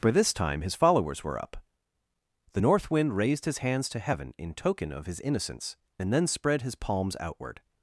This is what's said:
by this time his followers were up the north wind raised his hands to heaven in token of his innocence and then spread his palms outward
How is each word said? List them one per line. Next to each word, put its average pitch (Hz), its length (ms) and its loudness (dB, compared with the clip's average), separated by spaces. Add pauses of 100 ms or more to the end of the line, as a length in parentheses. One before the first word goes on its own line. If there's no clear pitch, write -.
by 113 80 6
this 190 240 4
time 78 280 0
his 92 120 -4
followers 127 500 4
were 67 160 -4
up - 240 -10 (880)
the 98 80 2
north 147 300 4
wind 156 280 2
raised 127 280 2
his 156 140 -2
hands 131 320 -2
to 117 80 -4
heaven 76 400 -4
in 82 160 -6
token 87 380 -2
of 78 140 -8
his 87 140 -6
innocence - 560 -4 (220)
and 95 140 0
then 165 160 4
spread 147 320 0
his 123 160 -6
palms 95 420 -2
outward 69 420 -8 (220)